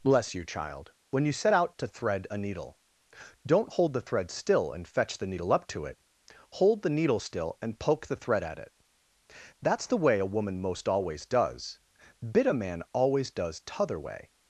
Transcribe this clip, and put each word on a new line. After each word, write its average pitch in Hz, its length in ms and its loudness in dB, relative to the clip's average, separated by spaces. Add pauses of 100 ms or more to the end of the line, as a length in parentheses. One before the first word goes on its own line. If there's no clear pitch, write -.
Bless 131 300 4
you, 90 100 -6
child, 76 500 -8 (180)
when 143 160 2
you 147 60 0
set 214 200 2
out 175 280 2
to 127 80 -4
thread 101 440 -2
a 104 60 -6
needle 98 420 -6 (680)
don't 185 280 2
hold 170 200 2
the 123 80 0
thread 95 300 -2
still 104 400 2
and 85 160 -10
fetch - 300 -2
the 101 100 -6
needle 92 240 -4
up 165 160 2
to 78 180 -8
it; 67 140 -12 (540)
hold 208 300 2
the 151 140 0
needle 143 220 2
still 85 460 -6
and 113 180 -6
poke - 260 0
the 135 100 -4
thread 104 280 0
at 78 140 -8
it; - 160 -16 (880)
that's 180 240 0
the 254 100 2
way 147 220 4
a 98 80 2
woman 98 340 -2
most 92 260 -4
always 92 380 0
does, 71 560 0 (500)
bit 220 160 4
a 165 60 4
man 92 300 -4 (100)
always 135 380 2
does 85 300 -4
t'other 143 380 -4
way. 53 340 -12 (180)